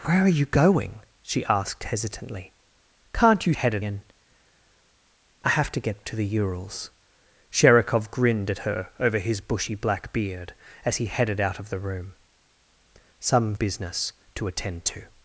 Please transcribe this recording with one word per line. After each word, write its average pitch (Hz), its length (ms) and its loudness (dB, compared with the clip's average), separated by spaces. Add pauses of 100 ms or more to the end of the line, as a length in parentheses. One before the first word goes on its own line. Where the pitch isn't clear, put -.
"Where 180 200 4
are 190 40 6
you 151 200 4
going?" 139 540 4 (200)
she - 240 -4
asked 98 380 0
hesitantly. 107 680 -8 (600)
"Can't 226 320 6
you 170 80 4
headed 110 340 0
and" 101 180 -6 (1400)
"I - 60 0
have 151 220 0
to 127 100 -4
get 104 260 -6
to - 100 -8
the 107 100 -2
Urals." 98 640 -4 (600)
Sherikov 117 600 6
grinned 113 400 0
at 95 100 -4
her 95 380 -6
over 113 200 0
his 101 240 -2
bushy - 320 -4
black 101 380 -4
beard 92 420 -6 (320)
as 120 100 0
he 120 100 -2
headed 104 340 0
out 95 200 -2
of 101 100 -12
the 95 80 -6
room. 95 360 -8 (1040)
"Some 113 380 0
business 95 560 -4 (220)
to 110 120 -4
attend 90 380 -8
to." 95 200 -8 (180)